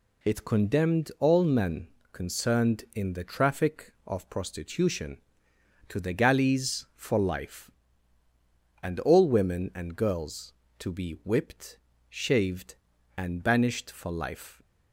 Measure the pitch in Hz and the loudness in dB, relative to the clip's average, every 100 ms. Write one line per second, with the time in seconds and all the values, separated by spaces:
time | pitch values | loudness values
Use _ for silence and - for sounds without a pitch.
0 | _ _ 107 107 - 110 104 143 160 165 | _ _ -4 -4 0 0 2 2 2 0
1 | 151 - 143 175 175 127 92 78 87 _ | -2 0 4 4 4 2 0 -4 -10 _
2 | _ - 90 - 123 120 117 107 - - | _ -10 -8 -2 0 2 2 0 -6 -6
3 | 98 87 90 - 139 - 156 - - _ | -6 -6 -10 0 0 2 -2 -2 -20 _
4 | - 90 - 104 90 - 82 - 180 - | -8 -8 -6 -8 -8 -10 -10 -2 0 -2
5 | 76 67 _ _ _ _ _ _ _ 104 | -8 -12 _ _ _ _ _ _ _ -8
6 | 90 90 120 135 131 135 131 - - _ | -6 2 4 4 2 0 -2 -8 -10 _
7 | - 110 95 73 69 - - _ _ _ | -2 0 2 -2 -8 -16 -20 _ _ _
8 | _ _ _ _ _ _ _ _ 92 90 | _ _ _ _ _ _ _ _ -8 -2
9 | - 175 175 113 92 90 92 90 85 85 | 6 6 8 4 2 0 -4 -6 -8 -2
10 | 110 87 76 - - _ _ _ - 87 | 0 0 -6 -12 -18 _ _ _ -8 -6
11 | 87 78 90 117 - - - - _ _ | -8 -8 -2 -2 -2 -20 -20 -20 _ _
12 | _ - - 131 95 92 - - _ _ | _ -10 0 2 2 -4 -12 -20 _ _
13 | _ - 92 87 107 120 120 117 - - | _ -8 -6 -2 2 4 2 -2 -12 -12
14 | 90 85 69 80 - - _ _ _ | -8 -6 -6 -8 -16 -20 _ _ _